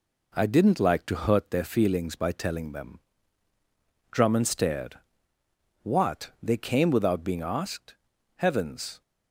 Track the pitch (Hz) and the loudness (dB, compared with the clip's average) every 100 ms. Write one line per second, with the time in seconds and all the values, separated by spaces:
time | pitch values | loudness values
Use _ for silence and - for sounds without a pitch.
0 | _ _ _ - 107 131 208 180 95 85 | _ _ _ -2 2 6 4 4 4 2
1 | - 92 - 104 - 90 90 - 104 90 | 0 -2 2 2 2 -4 -2 2 2 2
2 | 82 - 85 - 90 82 78 71 64 - | -4 -4 -4 -2 -4 -4 -6 -10 -14 -18
3 | _ _ _ _ _ _ _ _ _ _ | _ _ _ _ _ _ _ _ _ _
4 | _ - 113 113 117 - 87 71 62 - | _ 0 2 2 -2 -2 -2 -2 -8 -16
5 | _ _ _ _ _ _ _ _ 101 151 | _ _ _ _ _ _ _ _ -4 -2
6 | 147 76 - _ - 117 - 120 175 123 | -2 -6 -16 _ -4 -4 0 0 2 2
7 | 98 87 87 87 82 120 190 - - _ | 2 0 -2 -4 -4 -6 -6 -12 -16 _
8 | _ _ _ _ 180 127 78 65 - - | _ _ _ _ 0 0 -4 -10 -14 -16
9 | _ _ _ | _ _ _